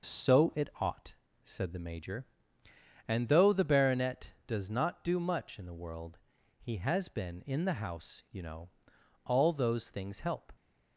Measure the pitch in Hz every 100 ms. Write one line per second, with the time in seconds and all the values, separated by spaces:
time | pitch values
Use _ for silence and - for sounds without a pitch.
0 | - - - 131 160 151 147 - 92 -
1 | - - _ _ - - 92 90 85 82
2 | 95 110 - _ _ _ - - - -
3 | - 117 120 151 202 190 151 143 135 127
4 | 127 123 - _ - - 95 110 165 -
5 | 165 180 175 165 - - 90 85 85 82
6 | 82 - _ _ _ _ - 107 101 180
7 | 180 - 90 87 - 139 185 127 104 85
8 | - - _ 98 85 80 87 _ _ _
9 | _ _ - 127 160 147 120 117 - 98
10 | 95 98 175 156 - - _ _ _